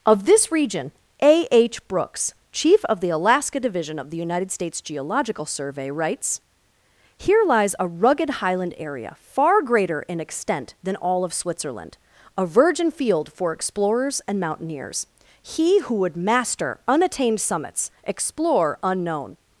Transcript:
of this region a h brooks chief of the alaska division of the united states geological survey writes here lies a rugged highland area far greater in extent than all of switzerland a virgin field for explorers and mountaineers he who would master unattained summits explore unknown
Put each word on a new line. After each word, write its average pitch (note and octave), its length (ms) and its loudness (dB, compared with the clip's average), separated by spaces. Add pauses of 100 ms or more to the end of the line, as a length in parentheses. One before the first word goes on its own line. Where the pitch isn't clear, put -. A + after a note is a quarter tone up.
of G#3 220 4
this G#4 260 6
region G3 420 -2 (280)
a D#4 300 6
h A#3+ 360 2
brooks - 460 -4 (180)
chief F#4 340 4
of F#3+ 160 -2
the F3 100 -2
alaska A3+ 480 2
division D#3 400 -4
of C#3 100 -10
the E3 80 -8
united F3 340 -4
states - 300 -6
geological G3 640 -4
survey C#3 460 -8
writes D#3+ 500 -4 (800)
here A4 260 4
lies G#3+ 320 2
a F#3 80 -2
rugged B3 560 0
highland F#3 380 -2
area C#3+ 420 -10
far F4 400 2
greater G#3 400 0
in F3 180 -6
extent D#3 640 -6
than F#3+ 140 -6
all F3+ 280 -2
of E3+ 120 -6
switzerland C3+ 640 -8 (360)
a F#3+ 120 -2
virgin D#4 420 4
field F#3 460 0
for E3+ 180 -2
explorers A3+ 760 -2
and G#3 120 -4
mountaineers D#3+ 680 -6 (340)
he F4 420 2
who B3 160 -4
would F3+ 200 0
master G3 680 -2
unattained C4+ 520 2
summits - 520 -4 (120)
explore A3 760 0
unknown E3+ 560 -4 (240)